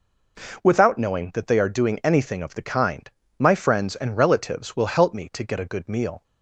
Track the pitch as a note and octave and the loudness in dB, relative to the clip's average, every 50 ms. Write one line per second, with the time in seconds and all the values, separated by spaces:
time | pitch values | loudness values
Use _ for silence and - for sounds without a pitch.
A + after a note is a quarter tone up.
0 | _ _ _ _ _ _ _ - - - - - - F#3 F3 - G3 A3+ - - | _ _ _ _ _ _ _ -20 -18 -18 -18 2 4 4 6 8 6 6 4 0
1 | A2+ G2+ F#2+ F2+ F2 F#2 - A#2 - - B2 A2 G2 G2 G2 B2 A#2+ A2+ G#2+ - | -2 -2 -2 -4 -4 -4 -6 -8 -2 0 2 2 2 0 0 0 0 0 0 0
2 | - D3+ E3+ D3 C3 - G#2+ F#2 E2+ D#2 - - - - - B2+ B2+ F#2+ D2 - | 0 2 2 2 2 0 -6 -8 -8 -8 -10 -12 -10 -6 -2 0 0 0 -2 -6
3 | _ - _ _ _ _ _ _ C3+ D#3+ F#3+ - - - A#2 G2+ G2+ F#2+ - - | _ -20 _ _ _ _ _ _ 2 2 2 2 2 0 0 0 -2 -4 -6 -6
4 | C3+ B2 G#2+ F#2+ C3 F3 D3+ - - - - - - - - B2+ A2+ G#2+ - - | -6 -6 0 2 2 4 2 0 0 -6 -10 -10 -10 -10 -4 -4 -4 0 2 2
5 | F3 F3+ - G#2 E2 - - - A#2 - G#2+ F#2+ F#2 F2+ - G2 E2+ - G#2 A#2 | 2 2 0 -10 -12 -12 -10 -12 -8 -6 -6 -6 -6 -6 -8 -10 -8 -6 -4 -4
6 | A#2+ F#2+ - - _ _ _ _ | -4 -4 -6 -12 _ _ _ _